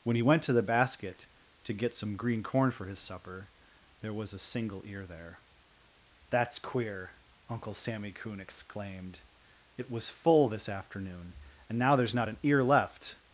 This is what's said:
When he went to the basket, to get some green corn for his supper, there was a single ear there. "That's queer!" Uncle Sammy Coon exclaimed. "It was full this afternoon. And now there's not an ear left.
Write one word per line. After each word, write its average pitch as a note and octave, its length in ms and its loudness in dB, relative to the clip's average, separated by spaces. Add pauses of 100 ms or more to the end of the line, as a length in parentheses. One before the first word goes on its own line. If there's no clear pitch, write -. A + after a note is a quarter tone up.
When A#2 120 2
he A#2 60 4
went D3+ 220 6
to C#3 100 2
the A#2 100 6
basket, A#2 640 0 (360)
to A#2 100 -4
get A2+ 220 -2
some G#2+ 200 -4
green A2+ 280 0
corn C3 280 2
for G#2 140 -8
his G2 140 -10
supper, F#2 500 -12 (520)
there A2 120 -6
was G#2+ 200 -6
a G2 60 -10
single G#2+ 460 -4
ear G2 200 -10
there. E2+ 340 -14 (920)
"That's A#2+ 280 2
queer!" G#2 540 -6 (380)
Uncle A2 240 -8
Sammy G#2 380 -6
Coon G2+ 280 -10
exclaimed. F#2+ 800 -10 (580)
"It - 140 -8
was A#2 180 -4
full D#3 400 6
this A2 180 -4
afternoon. F#2+ 680 -10 (340)
And A#2 100 -2
now C3 160 6
there's A#2+ 200 2
not A#2 140 2
an A2 140 -8
ear C#3+ 220 6
left. B2 520 2 (180)